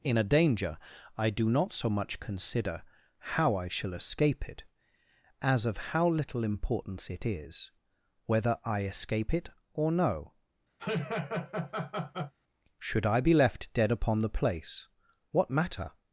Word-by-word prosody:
In 125 -6 +2
a 110 - +5
danger, 110 - +3 0.4
I 110 0 +2
do 110 +1 +1
not 145 - +2
so 115 - +2
much 100 -2 -2
consider 95 -3 -1 0.4
how - - +2
I 90 -1 -4
shall 95 +1 -2
escape 140 - +1
it, - - -14 0.8
as 130 -4 +4
of 115 -4 -1
how 165 +2 +1
little 150 -7 -1
importance 100 -2 -3
it 90 +4 -9
is, 95 -11 -5 0.5
whether 115 +1 +2
I 105 -3 -1
escape 110 +5 0
it 170 +1 -1 0.2
or 155 +1 +1
no: 165 - 0 2.5
should 110 0 +1
I 115 +3 +4
be 165 +5 +6
left 140 -6 +4
dead 115 -1 +3
upon 110 -2 +1
the 110 0 +1
place, 80 -5 -2 0.4
what - - +3
matter? - - -1
110 Hz, 140 wpm, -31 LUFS, 100-135 Hz, 2.5 s, be